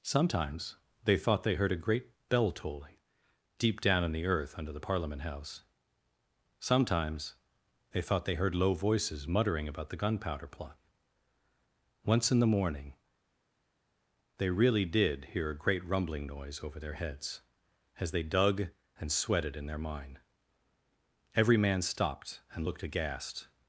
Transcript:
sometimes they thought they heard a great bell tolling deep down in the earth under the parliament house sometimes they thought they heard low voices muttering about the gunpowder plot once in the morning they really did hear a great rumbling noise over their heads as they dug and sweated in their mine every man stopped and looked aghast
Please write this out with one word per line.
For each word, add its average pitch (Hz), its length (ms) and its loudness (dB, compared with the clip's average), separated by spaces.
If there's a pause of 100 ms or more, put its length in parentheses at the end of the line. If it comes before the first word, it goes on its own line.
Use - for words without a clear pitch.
sometimes 85 720 0 (280)
they 101 100 6
thought 98 280 2
they 98 120 2
heard 92 160 2
a 90 140 -2
great 113 220 0 (200)
bell 120 240 2
tolling 73 460 -8 (600)
deep 110 200 2
down 92 240 4
in 82 100 0
the 80 120 -2
earth 85 320 0
under 76 140 -6
the 71 80 -8
parliament 76 460 -2
house 76 400 -8 (1000)
sometimes 85 760 0 (560)
they 92 100 0
thought 92 220 0
they 92 120 -2
heard 87 200 0
low 92 180 4
voices 90 540 -2
muttering 87 400 0
about 76 220 -8
the - 80 -8
gunpowder 98 500 -2
plot - 320 -14 (1300)
once 117 260 4
in 123 80 6
the 113 160 4
morning 73 400 -2 (1400)
they 95 140 0
really 107 340 4
did 82 480 0
hear 80 160 -2
a 76 80 -6
great 92 260 0
rumbling 85 440 -2
noise 71 360 -10
over 73 160 -10
their 76 140 -8
heads 76 480 -8 (580)
as 85 120 -4
they 87 100 -2
dug 95 480 2 (300)
and 78 120 -4
sweated 78 460 0
in 73 80 -8
their 76 140 -6
mine 71 400 -8 (1160)
every 113 220 6
man 98 240 4
stopped - 600 -4 (100)
and 82 160 -4
looked 85 180 -4
aghast 76 640 -6 (220)